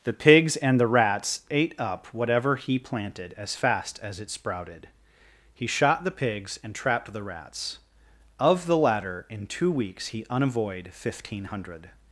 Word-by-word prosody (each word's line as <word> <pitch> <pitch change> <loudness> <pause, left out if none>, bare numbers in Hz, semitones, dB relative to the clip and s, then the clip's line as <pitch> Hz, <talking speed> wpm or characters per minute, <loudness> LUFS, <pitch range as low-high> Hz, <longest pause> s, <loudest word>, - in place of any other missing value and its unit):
The 120 - -2
pigs 155 0 +8
and 130 -4 +3
the 120 - +5
rats 105 -4 +3
ate 150 +3 +1
up - - -5
whatever 120 +4 +1
he 130 0 -2
planted 100 -8 -9
as 100 -1 -5
fast - - -1
as - - -10
it - - -11
sprouted. 90 -2 -8 0.7
He 120 - -7
shot 145 +7 +3
the 190 - -2
pigs 105 - -5
and 110 -2 -11
trapped 120 +1 -2
the 110 - -8
rats. 85 -7 -8 0.6
Of 180 -1 +4
the 170 -1 +3
latter, 105 - 0
in 105 -2 -11
two 175 - -1
weeks 115 - -4
he 110 -1 -8
unavoid 110 -9 -2
fifteen 100 -3 -8
hundred. 90 -4 -12
115 Hz, 165 wpm, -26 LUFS, 100-135 Hz, 0.7 s, pigs